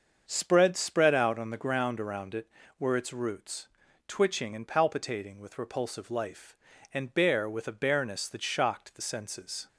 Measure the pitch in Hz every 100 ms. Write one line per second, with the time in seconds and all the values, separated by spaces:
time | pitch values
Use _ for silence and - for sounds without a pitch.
0 | _ _ - - - 175 185 180 - -
1 | 156 143 117 113 113 113 135 131 123 113
2 | 104 101 95 110 - - - _ 135 127
3 | - 127 120 98 - - - _ _ _
4 | - - 196 - 113 107 117 160 160 143
5 | - 110 98 98 101 - 117 135 120 -
6 | 98 117 104 - - _ _ - - 139
7 | 131 170 175 120 107 110 - 110 135 143
8 | 123 98 - 117 - - 127 104 - -
9 | - 117 104 - 92 - -